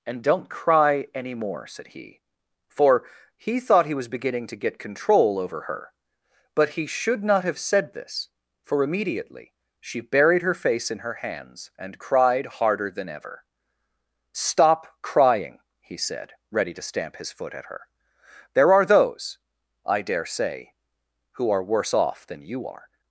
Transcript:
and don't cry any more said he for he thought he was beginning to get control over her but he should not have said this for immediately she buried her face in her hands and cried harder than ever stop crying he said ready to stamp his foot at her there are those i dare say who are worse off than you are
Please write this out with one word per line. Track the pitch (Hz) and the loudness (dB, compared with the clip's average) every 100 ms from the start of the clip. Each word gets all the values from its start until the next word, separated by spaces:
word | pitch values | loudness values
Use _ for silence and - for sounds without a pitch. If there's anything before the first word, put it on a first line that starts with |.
and | - 123 | -10 -2
don't | 135 175 143 | 2 0 0
cry | - - 160 147 143 131 | -4 4 6 6 2 -4
any | 131 127 | -10 -10
more | 120 104 78 - | -6 -6 -6 -10
said | - - | -18 -18
he | - 55 _ _ _ _ _ _ | -18 -18 _ _ _ _ _ _
for | - 143 123 - - _ | 2 4 4 0 -20 _
he | _ - 247 | _ -6 -6
thought | 247 190 | 4 4
he | 151 | 4
was | 139 120 | -6 -6
beginning | 127 131 120 117 | -6 -4 -6 -8
to | |
get | 104 113 - | -6 -6 -6
control | 110 101 - 208 113 98 | -14 -6 2 4 4 2
over | 92 80 | -4 -8
her | - 78 - _ _ _ _ _ _ | -8 -10 -12 _ _ _ _ _ _
but | - 151 | 0 0
he | - | -2
should | 147 - - 233 | -8 -6 -4 -2
not | 208 196 | 0 0
have | 180 - | 0 -6
said | - 302 294 | 0 0 0
this | - - - - _ _ _ | -14 -12 -12 -12 _ _ _
for | _ 143 | _ -2
immediately | 139 185 190 107 - 62 58 _ _ _ | 0 -2 -4 -6 -8 -16 -20 _ _ _
she | - 117 | -10 -10
buried | 117 135 156 180 | 0 4 4 4
her | 175 | 0
face | 175 147 117 - | -2 -2 -2 -4
in | 107 | -8
her | 117 | -10
hands | 110 117 78 65 64 - - | -10 -10 -10 -14 -20 -20 -16
and | 95 - | -16 -14
cried | - 131 127 127 | 0 4 4 2
harder | 131 - 113 101 101 | -4 -2 0 0 -2
than | 95 90 | -6 -10
ever | 76 - - _ _ _ _ _ _ _ _ _ | -12 -14 -18 _ _ _ _ _ _ _ _ _
stop | - - - 160 160 - _ | -8 -4 4 4 4 -4 _
crying | - 156 131 113 73 60 _ _ | -2 4 4 4 -4 -16 _ _
he | _ 87 | _ -10
said | - 62 50 _ _ | -8 -8 -12 _ _
ready | 107 90 | -2 -2
to | 85 | -6
stamp | - - 80 - | -8 -8 -8 -12
his | 80 | -16
foot | - 78 | -10 -12
at | 67 | -12
her | - - - _ _ _ _ - _ | -14 -16 -16 _ _ _ _ -20 _
there | 131 151 | 4 6
are | 190 | 6
those | 190 202 95 - - - _ _ _ _ | 6 6 6 0 -16 -16 _ _ _ _
i | - 104 | -4 -2
dare | 101 87 | -2 -4
say | 82 - 101 67 60 _ _ _ _ _ _ | -4 -4 -4 -6 -16 _ _ _ _ _ _
who | - 120 | -4 0
are | 98 | 0
worse | 92 110 - | 0 -2 0
off | 113 76 - | 0 0 -4
than | _ 78 | _ -16
you | 73 127 101 | -10 -10 -10
are | - _ _ _ | -14 _ _ _